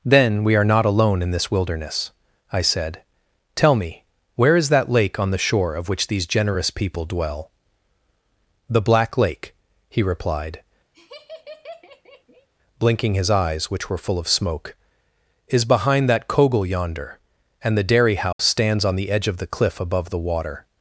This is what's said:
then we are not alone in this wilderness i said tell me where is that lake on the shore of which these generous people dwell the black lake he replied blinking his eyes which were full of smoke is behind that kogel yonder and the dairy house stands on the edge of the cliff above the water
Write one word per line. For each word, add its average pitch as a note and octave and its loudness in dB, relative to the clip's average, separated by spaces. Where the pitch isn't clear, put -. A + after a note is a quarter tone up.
then A#2+ 4
we G#2+ 4
are G#2 4
not A2 4
alone G#2 4
in F2 -2
this F2 -4
wilderness F2 -4
i F#2+ -2
said E2 -4
tell D3+ 4
me F2 -4
where C#3 4
is D#3+ 2
that C#3+ 2
lake A2+ 2
on G2 0
the F#2+ 0
shore F2+ 0
of E2+ -6
which G2 -4
these F#2+ -2
generous G#2 -2
people F2 -4
dwell D#2 -6
the A2+ 2
black A2+ 2
lake F#2+ -2
he - -2
replied D#2+ -4
blinking A2+ 0
his F#2+ -2
eyes E2+ 0
which - -6
were F2+ -4
full G2 -4
of E2 -6
smoke - -4
is A#2+ 0
behind C3 2
that A2+ 0
kogel B2 2
yonder F2 -6
and A2 0
the G#2 2
dairy A#2 4
house - -4
stands G#2+ 0
on F#2+ 0
the G2 -4
edge G#2 0
of F#2+ -4
the F#2 -8
cliff - -2
above F2+ -4
the F#2+ -6
water E2 -6